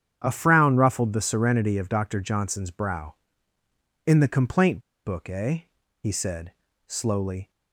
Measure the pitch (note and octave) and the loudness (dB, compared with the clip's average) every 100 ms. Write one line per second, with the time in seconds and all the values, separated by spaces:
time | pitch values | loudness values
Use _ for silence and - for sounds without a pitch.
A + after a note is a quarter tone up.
0 | _ _ C#3 - E3 E3 D3 B2+ C3 - | _ _ -4 0 4 6 6 4 2 2
1 | A#2 G#2+ - A2+ A#2 A#2+ G#2+ G2+ F2+ G#2+ | -2 -2 -2 0 2 2 0 -2 -2 -4
2 | G#2+ G#2 F#2 G#2 G2 G2+ F#2 - G2+ E2+ | -2 -4 -2 -2 -2 -6 -8 -6 -6 -6
3 | D2+ _ _ _ _ _ _ _ _ _ | -10 _ _ _ _ _ _ _ _ _
4 | - D#3 C#3+ C#3 B2+ - F#3 G2+ _ _ | 2 4 4 2 0 2 2 0 _ _
5 | - F2 - F#2 A2+ D#3+ _ _ _ _ | -8 -6 -6 -6 -4 -4 _ _ _ _
6 | A2 - G2 E2 E2+ _ _ _ _ - | -6 -4 -6 -6 -12 _ _ _ _ -6
7 | A#2 G2+ F#2+ F#2 G2 _ _ | -2 -2 -2 -6 -12 _ _